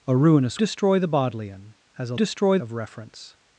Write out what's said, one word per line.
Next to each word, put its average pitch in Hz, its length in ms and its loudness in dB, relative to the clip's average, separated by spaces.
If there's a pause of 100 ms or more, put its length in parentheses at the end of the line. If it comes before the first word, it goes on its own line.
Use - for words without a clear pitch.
A 131 100 2
ruinous 143 440 4
destroy 196 440 0
the 180 100 0
Bodleian 110 680 -4 (240)
as 123 120 -8
a 123 60 -6
destroy 190 440 0
of 120 160 -4
reference. - 640 -12 (220)